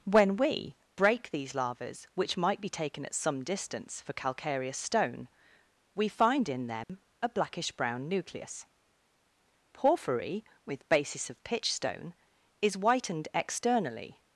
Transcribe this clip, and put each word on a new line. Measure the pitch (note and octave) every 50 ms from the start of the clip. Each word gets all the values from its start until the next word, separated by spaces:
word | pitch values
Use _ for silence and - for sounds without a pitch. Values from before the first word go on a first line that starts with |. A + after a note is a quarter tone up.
| _
When | G3 F#3+ A3 G3+ G3 G3
we | G3 C4 D#4 - - - - - _ _ _ _
break | - F#3+ G3+ A#3+ B3 - -
these | - D3 C#3 C3+ -
lavas, | C3+ B2+ B2 B2 _ B2 - - - - - _
which | F#3 F#3 - -
might | F#3 E3+ F#3 G#3 -
be | G#3+ F#3
taken | - - D#3+ C#3+ - D3 C#3
at | - -
some | - - D#3+ D3 C3+ C3
distance | D3+ G3 F#3+ - - - A2 - - - -
for | - - -
calcareous | - - C3 C3 - - D3+ C#3 C3 C3 C3 C3+
stone, | - - - - A3 F#3 B2 B2 - B2 - _ _ _ _ _ _ _ _ _ _ _ _ _
we | F#3+ G#3+
find | G#3 - - A3+ A#3 C4+ D4+ A3+ D3
in | C3 B2+ B2+
them | A#2 A2+ A2+ A#2 - F#3 - _ _ _ _
a | - A#3+
blackish | _ G#3+ D#3+ - - F3 E3 -
brown | - - C3+ A#2 A#2+ B2 C3+ D#3
nucleus. | F#3+ F#3+ E3 - - - - - - - - _ _ _ _ _ _ _ _ _ _ _ _ _ _ _ _ _ _ _ _ _ _
Porphyry, | - - C#4 E4+ - - - B2+ A#2 F#2+ A2 E3+ G#3+ - - _ _ _
with | - C#3+ - - _
basis | E3 D3 C#3+ - - - - -
of | B2 _ _
pitch | - D#3 - - -
stone, | - - - C3 - - - E3+ - _ _ _ _ _ _ _ _ _ -
is | G#3 F#3+
whitened | G3 F#3+ A3 B3+ C4 - - F3 D#3 D#3 - -
externally | E3 - - - - - A#3+ B3 A#3 F#3 C3 A2+ A2 G2 - - _ _ _ _